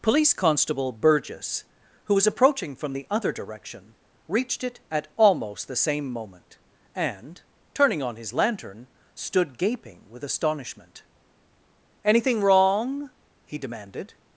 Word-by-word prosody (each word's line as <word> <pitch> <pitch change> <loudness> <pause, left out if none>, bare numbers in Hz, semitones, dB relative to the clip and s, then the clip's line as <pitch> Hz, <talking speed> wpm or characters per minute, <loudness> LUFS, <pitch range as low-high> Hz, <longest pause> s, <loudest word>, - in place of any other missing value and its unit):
Police 290 +6 +5
Constable 150 - +1
Burgess, 150 +7 +1 0.4
who 205 - +2
was 195 0 +5
approaching 250 - +3
from 145 +1 -6
the 135 0 -7
other 215 0 -1
direction, 110 0 -12 0.3
reached 245 +5 -1
it 245 -1 -6
at 155 -1 -4
almost 175 - +3
the 130 - -8
same 145 0 +1
moment, 110 -7 -11 0.4
and, 165 +5 -5 0.3
turning 265 - +3
on 120 -3 -4
his 115 -2 -8
lantern, 130 - -2 0.3
stood 170 -9 -1
gaping 215 - -4
with 125 +4 -17
astonishment. 145 -1 -4 1.0
"Anything 230 +1 +3
wrong?" 205 +9 +3 0.3
he 150 - -9
demanded. 115 -8 -10
155 Hz, 125 wpm, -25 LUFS, -, 1.0 s, Police